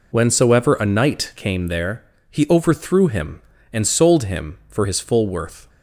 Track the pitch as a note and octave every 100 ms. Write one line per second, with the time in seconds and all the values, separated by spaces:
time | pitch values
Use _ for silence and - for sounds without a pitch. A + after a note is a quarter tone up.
0 | _ A2+ A#2 - A#2+ A#2+ C3 - G#2 G2+
1 | C#3 - - - G#2+ F#2 F2 E2+ F2 A#2
2 | _ _ _ - D3 E3+ E3 D3+ - F#3
3 | F#3 A2 D2+ D#2+ _ _ _ A2+ G#2 -
4 | E3 E3+ G2+ E2 D2+ G2 _ - G2 F#2
5 | - A#2 G#2+ F2 E2 - - _